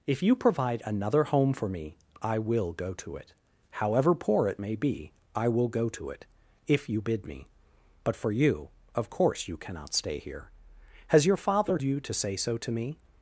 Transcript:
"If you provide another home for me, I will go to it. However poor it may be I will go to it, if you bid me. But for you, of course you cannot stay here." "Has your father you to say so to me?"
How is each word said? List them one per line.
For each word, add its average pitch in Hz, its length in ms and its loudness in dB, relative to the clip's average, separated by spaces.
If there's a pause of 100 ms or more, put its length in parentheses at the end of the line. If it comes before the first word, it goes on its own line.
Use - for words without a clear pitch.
"If 139 160 0
you 226 120 6
provide 127 500 2
another 107 400 2
home 135 280 4
for 110 160 -2
me, 80 280 -8 (240)
I 110 180 0
will 110 340 0
go 90 220 -6
to 80 200 -12
it. - 180 -14 (380)
However 131 440 2
poor 185 320 0
it 95 120 -2
may 104 160 -4
be 101 380 -4 (220)
I 110 120 0
will 120 200 2
go 117 220 0
to 73 200 -8
it, - 160 -12 (420)
if 147 220 0
you 107 120 -2
bid 113 240 -4
me. 67 220 -12 (560)
But 113 120 0
for 113 160 -2
you, 104 380 2 (260)
of 117 140 -2
course - 380 0
you 107 100 -8
cannot 78 360 -10
stay 76 260 -4
here." 71 320 -12 (560)
"Has 151 180 6
your 190 120 4
father 202 440 0
you 135 180 0
to 123 140 -8
say 101 220 -4
so 117 220 -2
to - 140 -6
me?" 117 260 -4 (240)